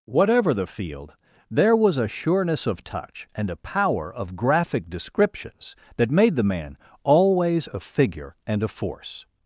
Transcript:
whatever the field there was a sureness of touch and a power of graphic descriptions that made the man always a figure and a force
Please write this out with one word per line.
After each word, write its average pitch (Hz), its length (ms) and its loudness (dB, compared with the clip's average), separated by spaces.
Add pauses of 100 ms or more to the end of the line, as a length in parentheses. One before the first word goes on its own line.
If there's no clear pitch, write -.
whatever 196 480 2
the 95 140 -2
field 76 480 -10 (340)
there 196 260 4
was 202 220 4
a 113 100 0
sureness 170 580 -2
of 107 180 -4
touch - 500 -12
and 104 160 -4
a 85 60 -6
power 117 580 -2
of 92 220 -8
graphic 123 540 0
descriptions - 840 -4 (220)
that 117 160 2
made 180 240 4
the 117 80 2
man 80 340 -2 (260)
always 170 720 2
a 98 60 -6
figure 85 560 -2 (100)
and 107 180 0
a 107 40 -2
force - 600 -10 (180)